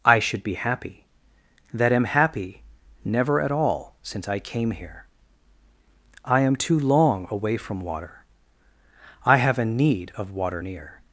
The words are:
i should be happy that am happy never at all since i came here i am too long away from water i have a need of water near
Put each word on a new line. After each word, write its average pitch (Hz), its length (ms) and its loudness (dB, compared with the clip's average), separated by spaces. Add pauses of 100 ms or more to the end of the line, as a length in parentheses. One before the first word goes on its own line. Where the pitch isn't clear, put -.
i 117 160 6
should 104 240 -4
be 101 120 -4
happy - 500 -8 (680)
that 120 200 4
am 123 120 4
happy 117 560 0 (420)
never 123 380 0
at 143 100 -2
all 139 520 -2
since - 260 -8
i 101 100 -2
came 117 320 -4
here - 340 -12 (1200)
i 131 180 2
am 135 140 2
too 156 240 0
long 135 520 2
away 107 260 -2
from 98 240 -8
water 85 440 -10 (1000)
i 131 120 6
have 127 200 2
a 120 80 0
need 113 500 0
of 98 200 -8
water 90 260 -4
near 92 420 -12 (120)